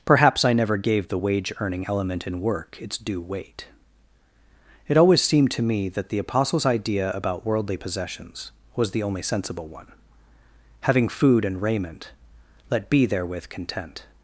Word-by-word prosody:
Perhaps - - +7
I 125 - +5
never 110 -2 +2
gave 105 -2 0
the 95 - -2
wage 100 0 -1
earning 95 -2 -4
element 95 -3 -3
in 90 -1 -6
work 110 +1 -4
its - - -6
due 100 -5 -6
weight. 95 +2 -10 1.2
It 145 - +4
always 175 +1 +8
seemed 145 -5 +4
to - - -2
me 110 -4 0
that 95 +1 -6
the 105 - -3
Apostle's 135 - 0
idea 105 -6 0
about 95 0 -5
worldly 110 -4 -1
possessions 90 -1 -8 0.2
was 115 -5 0
the 110 - -2
only 95 -3 -4
sensible 90 -6 -4
one, 80 - -18 0.9
"Having 130 -4 +3
food 125 -6 +4
and 95 -1 -3
raiment, 105 -7 -4 0.6
let 100 - -2
be 140 -3 +5
therewith 90 -4 -5
content." - - -9
100 Hz, 160 wpm, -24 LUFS, 95-115 Hz, 1.2 s, always